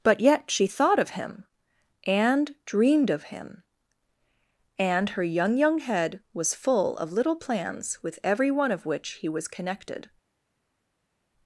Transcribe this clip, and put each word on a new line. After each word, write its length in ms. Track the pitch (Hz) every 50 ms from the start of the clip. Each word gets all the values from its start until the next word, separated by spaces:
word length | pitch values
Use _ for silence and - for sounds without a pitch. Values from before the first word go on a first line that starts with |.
| _
But 160 | 226 202 202
yet 300 | 214 269 302 294 - -
she 180 | - - 247
thought 320 | 190 - - 285 339 403 311
of 120 | 196 -
him, 340 | - 185 - - - - - _ _ _ _ _ _ _ _ _ _ _ _
and 500 | 190 190 202 214 240 262 285 294 294 285 _ _
dreamed 440 | - - 208 226 262 302 302 277 208
of 160 | 156 147 -
him, 380 | - - - - - - - _ _ _ _ _ _ _ _ _ _ _ _ _ _ _ _ _ _ _ _ _ _ _ -
and 300 | 190 185 180 180 202 202
her 140 | - 202 180
young 340 | 170 165 170 175 202 233
young 200 | 262 294 311 320
head 440 | 311 277 254 220 175 165 160 175 - _ _ _
was 220 | - 160 - -
full 420 | - - 269 262 214 - - -
of 160 | - - 160 175
little 220 | 220 262 320 330
plans 680 | 330 - - 240 202 - - - - - - - -
with 180 | - 165 160 - -
every 260 | 185 202 220 262 277
one 220 | 277 285 285 262
of 160 | 196 160 -
which 240 | 151 147 151 - - - -
he 80 | - 160
was 180 | 156 156 151
connected. 640 | - - - 180 180 190 - - - - - - - _ _ _ _ _ _ _ _ _ _ _ _ _ _ _ _ _ _ _ _ _ _ _ _ _ _ _